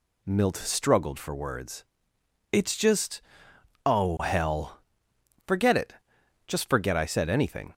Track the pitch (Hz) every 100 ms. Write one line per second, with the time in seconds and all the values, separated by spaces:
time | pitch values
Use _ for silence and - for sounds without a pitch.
0 | _ _ - 98 98 92 - - 139 113
1 | 76 67 - 71 71 64 64 - _ _
2 | _ _ _ _ _ 208 190 - 214 202
3 | - - _ - - - _ _ - 110
4 | 92 82 85 92 80 78 73 - _ _
5 | _ _ _ _ - 185 247 165 - -
6 | _ _ _ _ - - - 123 95 82
7 | 78 - 80 120 - - 50